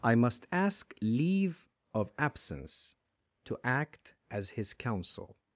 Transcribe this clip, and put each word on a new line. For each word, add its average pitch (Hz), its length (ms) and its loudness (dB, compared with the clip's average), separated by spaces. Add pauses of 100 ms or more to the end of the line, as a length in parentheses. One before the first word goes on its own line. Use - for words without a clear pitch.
I 117 120 6
must 117 360 4
ask 190 500 0
leave 165 640 2 (260)
of 107 240 0
absence - 800 -6 (500)
to - 180 -6
act 135 520 -4 (140)
as 104 220 -4
his 107 220 -4
counsel." - 640 -6 (180)